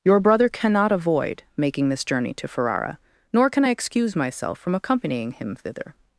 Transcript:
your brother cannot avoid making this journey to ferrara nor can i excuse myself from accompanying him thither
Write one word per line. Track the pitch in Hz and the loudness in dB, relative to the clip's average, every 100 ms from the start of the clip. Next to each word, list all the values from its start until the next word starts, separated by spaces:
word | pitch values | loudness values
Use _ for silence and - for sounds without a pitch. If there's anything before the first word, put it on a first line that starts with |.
your | 185 196 | 6 4
brother | 202 220 240 | 6 4 4
cannot | - 220 208 208 | 2 0 2 2
avoid | 196 165 151 127 - _ | 2 2 0 -2 -8 _
making | - 147 139 139 | -2 -2 0 -2
this | 135 | -2
journey | - 131 120 | -2 -2 -4
to | - - | -6 -8
ferrara | - 120 95 - - _ _ _ | -4 -2 -2 -4 -10 _ _ _
nor | 226 262 | 2 2
can | 277 | 2
i | 269 | 2
excuse | 240 - 240 233 170 | 0 -2 -2 0 -2
myself | 127 - - - | -4 -4 -8 -6
from | - | -4
accompanying | 185 - 254 151 123 113 | -4 -2 -2 -2 -4 -6
him | - 110 - | -8 -10 -8
thither | - - - - _ | -10 -10 -14 -16 _